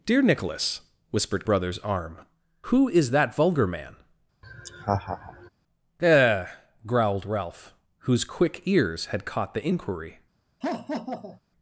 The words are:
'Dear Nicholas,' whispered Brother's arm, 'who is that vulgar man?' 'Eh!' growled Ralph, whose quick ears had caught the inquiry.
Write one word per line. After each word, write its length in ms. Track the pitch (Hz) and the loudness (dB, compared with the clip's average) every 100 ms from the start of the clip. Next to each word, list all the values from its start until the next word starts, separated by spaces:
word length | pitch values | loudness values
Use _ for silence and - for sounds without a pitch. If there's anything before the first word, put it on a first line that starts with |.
'Dear 200 | - 254 | 2 4
Nicholas,' 580 | 254 139 90 76 - - _ _ _ | 4 2 -2 -4 -6 -6 _ _ _
whispered 340 | 107 - 98 | -4 -2 -2
Brother's 360 | - 98 90 90 | 2 2 2 -6
arm, 460 | 104 95 82 82 - _ _ _ | -4 -4 -4 -14 -20 _ _ _
'who 260 | - 254 262 | 0 2 4
is 240 | 170 131 | 4 4
that 240 | 135 131 - | 2 0 2
vulgar 320 | 170 156 98 | 2 2 0
man?' 260 | 82 67 - _ _ _ _ - - - - - 98 - 92 - - - _ _ _ _ _ | -2 -12 -20 _ _ _ _ -20 -20 -20 -8 -2 -2 -2 -10 -12 -20 -20 _ _ _ _ _
'Eh!' 460 | 170 151 123 101 90 - _ _ 107 | 4 6 6 2 -6 -16 _ _ -2
growled 400 | 120 110 98 98 | 0 2 -2 -4
Ralph, 480 | 107 87 - - _ _ _ | -6 -6 -12 -20 _ _ _
whose 260 | - 120 | 0 0
quick 380 | - - 127 - | 0 0 -2 0
ears 420 | - 196 95 82 - | 0 2 2 -4 -6
had 200 | 101 - | -8 -4
caught 260 | - 98 | -6 -4
the 120 | 110 | -4
inquiry. 560 | 147 170 - 87 82 - _ _ _ _ 302 - - 285 - 254 196 - _ _ | -2 -4 -4 -8 -10 -18 _ _ _ _ -6 -6 -6 -8 -8 -12 -14 -20 _ _